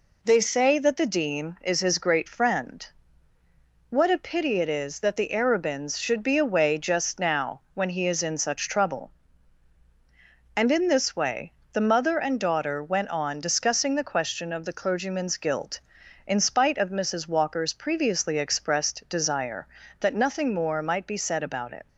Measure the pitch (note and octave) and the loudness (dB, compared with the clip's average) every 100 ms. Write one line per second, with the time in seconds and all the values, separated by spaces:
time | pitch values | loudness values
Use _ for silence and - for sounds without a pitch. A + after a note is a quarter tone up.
0 | _ _ A3 A3+ A3 B3 C4 D4 C#4+ C#4+ | _ _ 4 4 4 4 4 6 4 2
1 | C#4+ F3+ D3+ D3 D#3 F3 - E3+ F#3 F3 | 0 0 0 -2 -4 -6 -2 0 2 0
2 | F3+ E3 - - A#3+ E3+ A#2+ - - - | 2 2 0 0 0 2 -4 -14 -18 -20
3 | _ _ _ _ _ _ _ _ _ B3 | _ _ _ _ _ _ _ _ _ 2
4 | F4+ F4+ - E4+ D#4 G3 D#3 D3 C#3+ D3 | 4 2 0 -2 0 0 0 -2 -4 -2
5 | G#3 G3+ G#3 G#3 B3+ G#3+ D#3 C#3 D3 - | -2 0 -2 0 2 2 0 -4 -6 -6
6 | - A#3 A#3 C#4+ C#4+ F3+ D3+ D#3 E3 F3 | -2 -2 2 2 2 4 4 2 0 0
7 | - - F3 D3 B2+ - _ - F#3 F3+ | 0 -2 0 0 -2 -8 _ -4 -2 0
8 | F3+ E3+ E3+ D#3 D#3 D3 - G#3 F#3+ C3+ | 0 0 -2 -2 -4 -4 -2 0 0 -2
9 | - _ _ _ _ _ _ _ _ _ | -12 _ _ _ _ _ _ _ _ _
10 | _ _ - _ _ - A#3 D#4+ F4+ C4+ | _ _ -20 _ _ 0 2 4 4 4
11 | - - C#3 A#2 - _ _ G#3+ G#3+ A3+ | 2 -2 -2 -2 -10 _ _ 0 4 4
12 | C#4 E4 C4+ B3+ F#3+ D#3+ D3 C#3+ D3+ F#3+ | 4 0 0 0 2 0 0 -4 -2 -2
13 | G3+ E3 D3 D3 E3 - A#3 A#3 C#4 C#4 | -2 -4 -4 -4 -4 0 0 0 0 -2
14 | C#4 F3 D#3+ - E3+ E3 E3 - F#3+ F3+ | 0 -2 -2 -6 -6 -6 -8 -6 -2 -2
15 | F#3+ F#3 F3+ - D#3+ B2 - - _ - | -2 -4 -4 -4 -2 -2 -4 -14 _ -20
16 | - - - G3+ - - C#4 D4 F#3+ G3 | -20 -20 0 0 2 2 2 2 -2 -2
17 | F#3 F3 E3 D#3+ D#3 E3+ D#3+ - D4 D#4+ | -2 -4 0 2 2 0 -4 -4 -4 0
18 | C4 F3 - D3+ D3 - - D3 D3 - | 0 0 0 -2 -2 -4 0 0 0 -6
19 | - F3 D#3+ C#3 B2+ G2+ - - - - | -6 -2 0 -2 -2 -6 -12 -20 -20 -2
20 | G3+ G3 C4+ D#4+ C#4+ F#3+ D#3+ D#3 D#3 F3 | -2 2 0 0 -2 0 0 0 -2 -4
21 | F#3 G#3 - D#3+ D3 B2+ B2 - - | -4 -6 -2 -2 -2 -6 -8 -12 -18